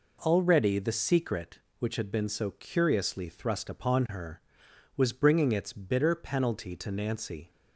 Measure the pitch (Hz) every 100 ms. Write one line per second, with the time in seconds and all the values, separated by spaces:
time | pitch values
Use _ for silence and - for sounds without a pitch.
0 | _ _ 160 175 175 165 107 101 101 -
1 | - 170 - 90 85 - _ _ 117 -
2 | 101 107 104 - 104 - - 170 170 107
3 | - - 87 - 117 101 - 95 127 127
4 | 127 98 82 80 _ _ - - _ -
5 | 127 - 147 165 139 104 - - 95 127
6 | 156 165 - 139 123 110 90 87 107 98
7 | 107 110 - 80 78 _ _